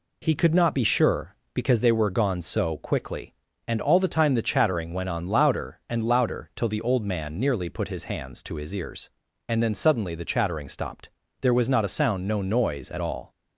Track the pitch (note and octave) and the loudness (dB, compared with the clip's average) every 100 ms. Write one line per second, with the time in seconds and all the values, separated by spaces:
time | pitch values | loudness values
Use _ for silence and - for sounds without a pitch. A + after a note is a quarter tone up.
0 | _ _ - D3+ E3+ E3+ E3+ C#3 A#2 - | _ _ -2 2 2 4 2 2 0 4
1 | D3 D#2 D2 _ _ - - A#2 A#2 A2+ | 2 2 -4 _ _ -4 2 4 4 4
2 | G#2 F#2 G2+ F2+ - A2+ E2+ D#2 - C#3 | 2 2 0 0 0 2 0 -2 -2 -2
3 | - D#2+ - _ _ _ - A2+ C3 F3+ | -2 -8 -8 _ _ _ -4 -2 2 2
4 | F#3 E3 D3+ B2 - C#3+ G#2+ F2 E2 F2+ | 2 2 2 2 0 2 2 0 -2 -4
5 | F#2 E2+ F2 A2 D3 F#2+ C2+ - - A#2 | -2 -2 0 2 2 0 -6 -14 -6 -2
6 | A2+ B2 A#2 - - - A#2 G#2+ A#2+ B2+ | 2 2 0 -4 -10 -4 -2 -2 0 0
7 | G2+ F2 D2+ E2 C3+ A2+ F2 - G2+ F2+ | 0 -4 -4 -2 0 0 -4 -4 -4 -4
8 | - F#2 C2 - - D#2 D2+ G2 C#2 - | -4 -6 -4 -8 -6 -6 -4 -4 -6 -6
9 | - _ _ _ - A2+ A2+ G#2 D#3 C3 | -8 _ _ _ -4 0 2 4 2 2
10 | F#2 E2 E2+ C3 G2 D#2 D2 - C#2 - | -2 -4 -4 -2 0 -2 -6 -6 -6 -8
11 | - _ _ _ B2+ B2 A#2+ B2+ G#2 - | -20 _ _ _ 2 2 2 2 2 2
12 | C3+ F#2+ F#2+ G#2+ F#2+ A2+ G2 C#2+ - E2+ | 2 0 -2 -2 0 0 0 -2 -6 -4
13 | E2+ C2+ A#1+ _ _ | -4 -4 -10 _ _